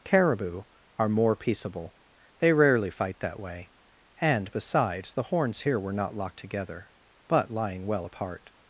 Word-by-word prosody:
Caribou 115 - +3 0.3
are 110 -1 +2
more 110 +1 +4
peaceable; - - -4 0.4
they 165 0 +6
rarely 135 -10 +6
fight 95 +2 -5
that 115 - -6
way; 90 -3 -12 0.5
and, 130 - +2
besides, 90 +2 +1
the 130 - -2
horns 135 - 0
here 140 -5 +1
were 95 0 -6
not 100 0 -3
locked 95 -3 -7
together, 100 0 -8 0.4
but - - +3
lying 100 -4 -5
well 105 -5 -2
apart. 85 - -10
105 Hz, 150 wpm, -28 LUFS, 95-125 Hz, 0.5 s, they